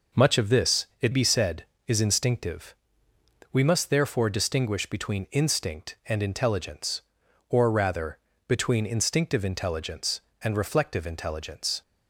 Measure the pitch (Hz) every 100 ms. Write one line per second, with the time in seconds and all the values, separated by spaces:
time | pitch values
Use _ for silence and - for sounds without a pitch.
0 | _ - 135 - 104 123 - - - _
1 | 120 131 117 - 95 80 - _ - 110
2 | 107 - 127 120 92 82 - - _ _
3 | _ _ _ _ - 131 139 170 - 143
4 | 143 - 110 101 - 139 120 101 - 101
5 | - 101 95 139 151 - 92 78 - -
6 | - 107 101 92 123 101 85 76 - -
7 | _ _ _ _ _ 123 120 110 95 87
8 | 78 - _ _ - 113 - 117 107 113
9 | - 160 165 123 95 92 95 82 80 80
10 | - - _ _ 113 107 98 156 147 95
11 | 82 82 82 78 78 76 - - _ _